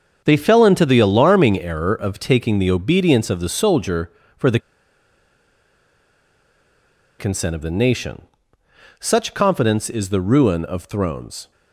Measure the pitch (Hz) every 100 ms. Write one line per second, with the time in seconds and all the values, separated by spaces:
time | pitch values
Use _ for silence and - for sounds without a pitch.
0 | _ _ - 151 - 226 220 185 151 123
1 | 101 104 151 202 127 95 85 78 87 110
2 | 101 95 - 127 120 101 92 92 101 180
3 | 180 123 - 92 87 - 214 156 98 85
4 | 82 _ _ _ 139 110 _ _ _ _
5 | _ _ _ _ _ _ _ _ _ _
6 | _ _ _ _ _ _ _ _ _ _
7 | _ _ 104 92 90 82 80 90 127 120
8 | - - _ _ _ _ _ _ - _
9 | - 233 - - 196 180 113 107 - 113
10 | 95 98 92 139 120 85 82 87 - 104
11 | 90 65 60 - - _ _